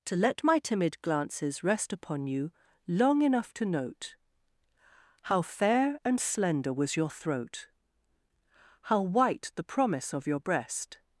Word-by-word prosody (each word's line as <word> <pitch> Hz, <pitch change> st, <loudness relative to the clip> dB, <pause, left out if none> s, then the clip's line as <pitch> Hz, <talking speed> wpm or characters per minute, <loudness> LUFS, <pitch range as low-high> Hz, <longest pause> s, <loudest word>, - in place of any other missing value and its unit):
To 190 Hz, -, -3 dB
let 235 Hz, -, +2 dB
my 320 Hz, +1 st, +6 dB
timid 195 Hz, -, -1 dB
glances 145 Hz, -2 st, -2 dB
rest 210 Hz, +3 st, +1 dB
upon 150 Hz, -7 st, -6 dB
you 135 Hz, +3 st, -3 dB, 0.4 s
long 260 Hz, +12 st, +4 dB
enough 255 Hz, -5 st, +2 dB
to 225 Hz, -, -2 dB
note 190 Hz, -, -4 dB, 1.1 s
How 190 Hz, -2 st, +2 dB
fair 250 Hz, -, +2 dB
and 250 Hz, 0 st, +2 dB
slender 155 Hz, -, 0 dB
was 140 Hz, +3 st, -1 dB
your 160 Hz, -1 st, +1 dB
throat, 155 Hz, -, -6 dB, 1.1 s
how 220 Hz, -3 st, +3 dB
white 250 Hz, -, +2 dB
the -, -, -6 dB
promise 255 Hz, -, -1 dB
of 140 Hz, -2 st, -5 dB
your 145 Hz, -1 st, 0 dB
breast. -, -, -3 dB
185 Hz, 140 wpm, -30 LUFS, -, 1.1 s, my